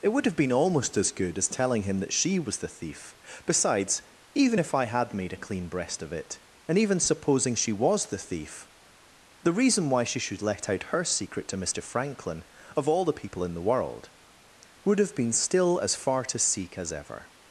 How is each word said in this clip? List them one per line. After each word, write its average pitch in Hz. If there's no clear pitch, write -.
It 202
would 262
have 190
been 135
almost 143
as 98
good 90
as 95
telling 127
him 95
that 95
she 185
was 123
the 85
thief. -
Besides, 117
even 254
if 165
I 131
had 117
made 92
a 92
clean 90
breast 87
of 78
it, -
and 170
even 202
supposing 135
she -
was 143
the 101
thief, -
the 170
reason 208
why 123
she 117
should 98
let 104
out 95
her 170
secret -
to 98
Mister 95
Franklin, 120
of 143
all 175
the 156
people 95
in 87
the 85
world, 90
would 196
have 202
been 117
still 180
as 101
far 131
to -
seek -
as 85
ever. -